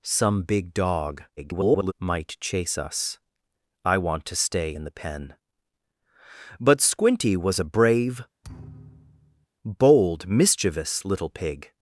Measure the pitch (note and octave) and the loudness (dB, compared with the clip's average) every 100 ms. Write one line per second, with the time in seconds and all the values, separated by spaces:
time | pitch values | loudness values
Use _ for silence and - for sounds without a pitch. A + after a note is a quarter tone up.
0 | - - A2 G#2 F2 G#2 F2 G2+ F#2 E2+ | -2 0 2 0 0 -2 -2 -2 0 0
1 | D2+ D2 - - C#2+ F2 G2 G2 F#2+ - | -4 -8 -16 -18 -8 -2 2 2 0 -4
2 | F2+ E2+ D#2+ - - F#2+ F2 - C#2+ - | -4 -4 -6 -10 -4 -4 -4 -6 -6 -8
3 | - - _ _ _ _ _ _ F2+ F#2+ | -8 -10 _ _ _ _ _ _ 0 0
4 | F2 D#2+ - - - F#2 D#2+ D2+ D2+ - | 0 -4 -6 -6 -2 -2 -4 -6 -12 -10
5 | E2 D2 D2+ - _ _ _ _ _ _ | -10 -10 -12 -18 _ _ _ _ _ _
6 | _ _ - - - - B2 C#3+ - - | _ _ -20 -20 -20 0 4 4 2 2
7 | A3 B3 A#2 F#2 F#2 F#2 E2 G#2+ A2+ A#2 | 2 4 2 2 0 0 0 4 6 4
8 | B2 B2 - _ - - - - - - | 0 -6 -16 _ -18 -16 -16 -18 -20 -20
9 | - _ _ _ _ _ A2 G2 C3+ D3 | -20 _ _ _ _ _ -12 4 6 8
10 | F2+ E2 F2+ A2 G3 - F#2+ D#2 D#2 - | 6 -2 -2 2 2 2 -2 -2 -6 -8
11 | G2 G2 E2 - E2 C#2+ - _ _ | -4 -4 -4 -6 -6 -6 -16 _ _